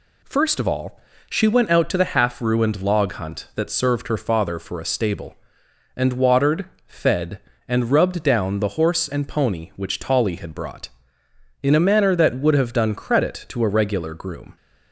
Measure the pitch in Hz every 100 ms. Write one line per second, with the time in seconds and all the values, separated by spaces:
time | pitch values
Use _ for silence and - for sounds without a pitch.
0 | _ _ _ 269 311 - 101 76 80 -
1 | _ - _ - 214 240 226 170 165 180
2 | 123 139 123 - 113 113 110 101 98 107
3 | 98 - 82 80 - - 104 - 127 120
4 | - 110 - 113 90 85 - 87 82 -
5 | 110 98 71 - _ _ _ _ _ -
6 | 131 127 127 127 143 165 180 _ _ -
7 | 135 92 87 101 _ _ - 123 117 143
8 | 185 175 147 117 95 98 101 - 160 170
9 | - 143 143 151 131 85 85 - 95 -
10 | - 131 107 87 85 80 78 - - _
11 | _ _ _ _ - _ 139 151 180 214
12 | 196 175 156 131 147 143 123 120 110 107
13 | - 233 92 - - 120 110 107 104 98
14 | 82 82 95 73 - - _ _ _